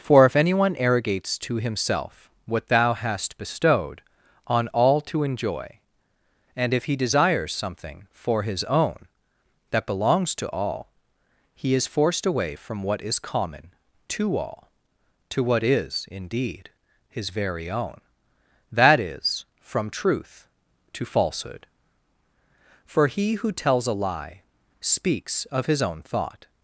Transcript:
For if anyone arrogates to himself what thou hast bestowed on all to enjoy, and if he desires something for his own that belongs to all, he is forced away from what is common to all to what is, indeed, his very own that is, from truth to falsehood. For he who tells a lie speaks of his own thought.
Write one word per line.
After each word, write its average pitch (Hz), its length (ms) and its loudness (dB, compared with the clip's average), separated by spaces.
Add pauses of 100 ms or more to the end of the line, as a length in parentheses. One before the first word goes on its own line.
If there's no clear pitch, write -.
For 135 240 10
if 127 100 2
anyone 185 420 4
arrogates 120 600 0
to 117 180 -6
himself 107 720 -4 (160)
what 110 220 -4
thou 120 260 4
hast 107 420 -6
bestowed 98 640 0 (460)
on 117 220 0
all 131 320 4
to 151 220 -4
enjoy, 113 540 -4 (800)
and 123 160 0
if 123 140 0
he 143 100 0
desires 131 560 0
something 95 520 -10 (100)
for 110 300 0
his 101 200 -4
own 131 440 0 (640)
that 113 160 -2
belongs 117 480 2
to - 160 -6
all, 98 360 -4 (680)
he 131 180 0
is 131 140 0
forced 165 400 0
away 98 260 -2
from 101 300 -10
what 104 180 -2
is 107 160 -6
common 87 540 -6 (380)
to 202 280 -2
all - 320 -8 (600)
to 135 120 -2
what 117 220 2
is, 110 480 -2
indeed, 95 580 -6 (400)
his 101 200 -8
very 92 380 -4
own 85 320 -6 (720)
that 127 280 6
is, - 460 -6 (180)
from 107 260 -4
truth - 560 -4 (460)
to - 140 -8
falsehood. - 640 -2 (1160)
For 151 220 2
he 208 280 -2
who 208 180 -4
tells 123 340 0
a 120 60 0
lie 90 480 -6 (400)
speaks - 680 -4
of 131 160 -2
his 151 140 0
own 85 200 -4
thought. - 460 -6 (160)